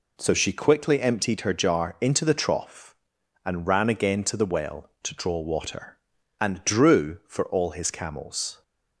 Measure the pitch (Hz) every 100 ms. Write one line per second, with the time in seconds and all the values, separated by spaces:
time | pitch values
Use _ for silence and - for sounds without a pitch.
0 | _ _ - 87 - - - 151 156 143
1 | 123 113 - 107 104 90 92 85 85 -
2 | 123 139 156 151 - 76 - - - _
3 | _ _ _ _ 95 87 85 95 110 110
4 | 101 98 98 107 101 85 73 73 - _
5 | - 80 92 85 80 78 - - - _
6 | _ _ _ _ 110 95 - 107 156 123
7 | 76 87 _ - - 95 87 85 82 -
8 | 82 73 - - - - _ _ _ _